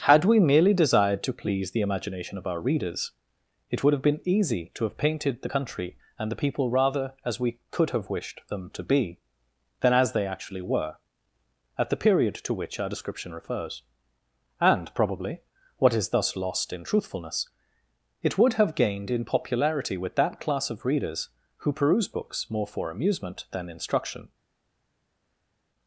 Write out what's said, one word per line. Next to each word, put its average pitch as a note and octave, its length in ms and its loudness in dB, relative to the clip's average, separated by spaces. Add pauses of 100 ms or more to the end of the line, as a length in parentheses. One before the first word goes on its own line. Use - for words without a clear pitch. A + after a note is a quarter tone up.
Had D3+ 200 8
we A3 140 6
merely E3 340 6
desired G#2 480 4
to B2 120 -4
please F#2+ 380 -4
the A2+ 100 -2
imagination F#2+ 580 -4
of F2+ 80 -8
our F2 120 -4
readers, F#2+ 520 -2 (580)
it - 160 -4
would D3 80 6
have C#3 100 -2
been D3 220 2
easy D3 500 0
to A2+ 120 -2
have G#2 100 -4
painted D3 460 -2
the - 80 -6
country A#2+ 500 -6 (220)
and A2 120 -2
the A#2 120 -4
people C#3 260 -2
rather C3+ 460 0 (100)
as A2+ 140 -2
we A#2+ 180 -2 (140)
could E3 200 0
have G#2+ 200 -4
wished - 380 -6
them F#2 260 -8
to F#2 80 -8
be, G2+ 360 0 (600)
than B2 140 4
as B2+ 180 2
they G#2 140 0
actually F#2+ 340 -8
were, F2 360 -4 (840)
at A#2+ 100 -2
the C#3 80 0
period D3 380 2
to - 180 -6
which F#2 260 -4
our G2 120 -4
description F#2+ 420 -8
refers; E2 480 -8 (800)
and, C3+ 320 2
probably, G2 480 -2 (380)
what A#2+ 160 6
is G#2 140 0
thus - 280 0
lost F#2 360 -4
in E2+ 100 -8
truthfulness, F2 680 -4 (720)
it - 160 0
would A#3 160 6
have G3 220 2
gained G2+ 340 0
in A#2+ 160 0
popularity C3 720 0
with F2+ 180 -4
that C#3 240 2
class C#3 300 -2
of A2 160 -8
readers A2 460 -2 (300)
who D3 120 0
peruse E3+ 340 2
books - 440 -8
more G#2+ 160 -2
for F2 240 -4
amusement G2 580 -4
than F2+ 180 -6
instruction. - 640 -6 (1600)